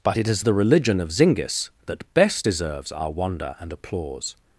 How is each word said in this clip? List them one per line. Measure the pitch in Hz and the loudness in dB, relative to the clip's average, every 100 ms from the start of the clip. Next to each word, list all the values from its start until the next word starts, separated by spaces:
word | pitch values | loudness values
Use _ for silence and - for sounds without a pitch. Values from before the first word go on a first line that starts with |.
But | 104 107 | 0 0
it | 110 | 0
is | 107 | 0
the | 113 | 2
religion | 101 107 165 117 95 | 4 4 4 4 0
of | 82 | -2
Zingis | 82 175 101 67 - - _ - | 4 4 4 -2 -6 -8 _ -12
that | - - | -10 -2
best | - 202 - | 2 2 2
deserves | 113 85 82 73 78 | -2 -2 -4 -6 -10
our | 76 78 | -6 -6
wonder | 78 92 90 69 71 | -2 -4 -4 -8 -10
and | 85 | -12
applause. | 78 - 95 76 67 - - _ | -12 -8 -6 -6 -8 -10 -12 _